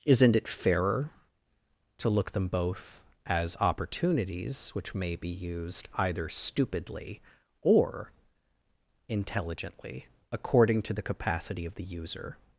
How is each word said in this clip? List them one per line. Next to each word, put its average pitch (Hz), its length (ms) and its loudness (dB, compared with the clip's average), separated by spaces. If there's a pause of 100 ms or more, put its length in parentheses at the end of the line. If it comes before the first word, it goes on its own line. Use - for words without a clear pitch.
Isn't 123 300 8
it 110 120 0
fairer 98 640 0 (880)
to 117 100 0
look 104 220 0
them 95 160 -2
both 90 560 -4 (220)
as 85 340 0
opportunities, 98 1120 -2
which - 240 -8
may 90 200 -2
be 87 140 -8
used 87 680 -4
either 90 340 -2
stupidly - 960 -2 (400)
or - 500 4 (960)
intelligently, - 1000 -6 (240)
according 113 520 4
to 110 100 -4
the 110 80 -2
capacity 85 640 -4
of 82 100 -8
the 92 80 -8
user?" 80 540 -8 (220)